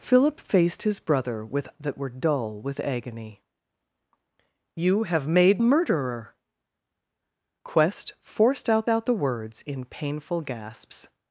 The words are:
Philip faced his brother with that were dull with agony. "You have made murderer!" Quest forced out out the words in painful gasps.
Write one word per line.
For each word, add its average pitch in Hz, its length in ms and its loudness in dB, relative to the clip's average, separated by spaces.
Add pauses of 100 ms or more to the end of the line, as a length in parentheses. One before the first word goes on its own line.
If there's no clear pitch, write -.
Philip 269 380 4
faced 175 420 2
his 208 180 -2
brother 123 460 -2
with 131 240 -4 (120)
that 143 160 -6
were 131 140 -6
dull 123 500 -2
with 135 200 -6
agony. 113 600 -6 (1300)
"You 185 300 2
have 160 220 -2
made 180 360 4
murderer!" 170 760 0 (1300)
Quest - 580 0
forced - 480 0
out 220 200 2
out 226 200 0
the 247 80 0
words 120 480 -4
in 135 240 -8
painful 151 560 -6
gasps. 113 680 -10 (220)